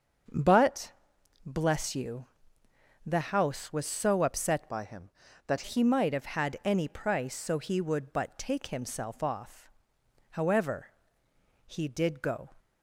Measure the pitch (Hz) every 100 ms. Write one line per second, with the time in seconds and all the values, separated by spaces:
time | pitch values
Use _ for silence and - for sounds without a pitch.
0 | _ _ - 175 151 196 277 - - _
1 | _ _ _ _ 151 139 160 151 - 135
2 | 123 120 127 _ - _ _ _ _ _
3 | - 165 147 202 156 131 - 151 143 -
4 | 208 196 151 - - 156 - 110 107 101
5 | 87 _ - - - 139 - 240 240 269
6 | 170 139 - 165 147 - 202 196 151 -
7 | 214 180 127 - - 160 - 185 160 151
8 | 135 147 - - - 277 - 135 123 -
9 | 110 - 151 107 110 - - _ _ _
10 | _ _ _ - 160 214 156 104 - _
11 | _ _ _ _ _ _ _ - 151 127
12 | 165 143 143 120 139 - _ _